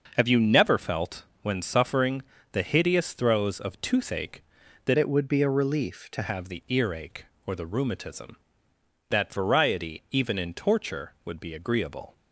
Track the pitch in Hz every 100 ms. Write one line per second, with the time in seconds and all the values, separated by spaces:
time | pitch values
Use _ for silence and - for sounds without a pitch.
0 | - - 117 120 110 127 214 123 - 82
1 | 87 - - _ 107 92 - 123 123 135
2 | 127 131 - _ _ 101 90 156 170 180
3 | - - 120 110 101 98 98 - - 127
4 | - 80 82 - _ _ - _ - 131
5 | 143 143 135 139 143 135 139 151 101 -
6 | - - 98 95 92 90 _ 127 110 80
7 | 78 - - _ - 90 85 110 135 92
8 | 85 - - - _ _ _ _ _ _
9 | _ 107 98 104 95 139 143 92 82 80
10 | _ 131 127 98 87 - - 220 - 78
11 | - _ - 82 85 80 87 117 80 69
12 | - _ _